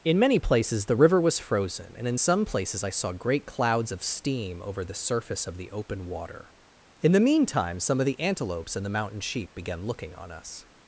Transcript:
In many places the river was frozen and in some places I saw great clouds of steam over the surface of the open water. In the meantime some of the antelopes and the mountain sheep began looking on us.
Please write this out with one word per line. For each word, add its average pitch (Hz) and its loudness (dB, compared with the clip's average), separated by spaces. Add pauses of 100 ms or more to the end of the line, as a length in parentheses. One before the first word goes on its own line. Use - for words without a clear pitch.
In 165 4
many 240 6
places 113 2
the 120 2
river 165 8
was 165 2
frozen 92 -2
and 117 -6
in 123 0
some 185 2
places 95 -4
I 98 -2
saw - -4
great 123 -2
clouds 117 0
of 95 -6
steam 98 -4
over 98 -6
the - -10
surface - -4
of 87 -8
the 90 -12
open 98 -6
water. 85 -10 (480)
In 156 4
the 190 6
meantime 139 4
some 135 0
of 131 2
the 135 -2
antelopes 110 -4
and 98 -4
the 98 -4
mountain 104 -4
sheep - -6
began 92 -8
looking 90 -8
on 87 -16
us. - -16 (200)